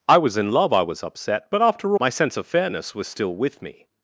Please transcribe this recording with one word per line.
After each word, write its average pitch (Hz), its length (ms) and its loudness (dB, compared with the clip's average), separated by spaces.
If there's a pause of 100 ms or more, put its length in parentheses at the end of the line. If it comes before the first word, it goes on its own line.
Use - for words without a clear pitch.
I 156 100 8
was 127 200 2
in 104 140 0
love, 147 220 2
I 98 80 6
was 82 220 -4
upset, - 460 -6
but 208 120 0
after 214 360 2
my 131 120 2
sense 139 260 -2
of 101 100 -6
fairness 95 480 -4
was 101 140 -8
still 92 260 -4
with 123 280 -4
me. 76 240 -16 (180)